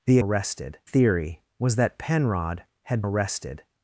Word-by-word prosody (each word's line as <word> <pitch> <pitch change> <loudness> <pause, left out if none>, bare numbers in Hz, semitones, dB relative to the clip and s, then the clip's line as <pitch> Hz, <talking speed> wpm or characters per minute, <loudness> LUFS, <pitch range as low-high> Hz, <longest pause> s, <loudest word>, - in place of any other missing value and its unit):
The 130 0 +7
arrested 100 -4 0
theory 90 - +2 0.2
was 125 -1 +1
that 120 -3 +2
Penrod 95 - -1 0.2
had 120 -3 -2
arrested. 100 -1 -3
105 Hz, 125 wpm, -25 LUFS, 95-125 Hz, 0.2 s, The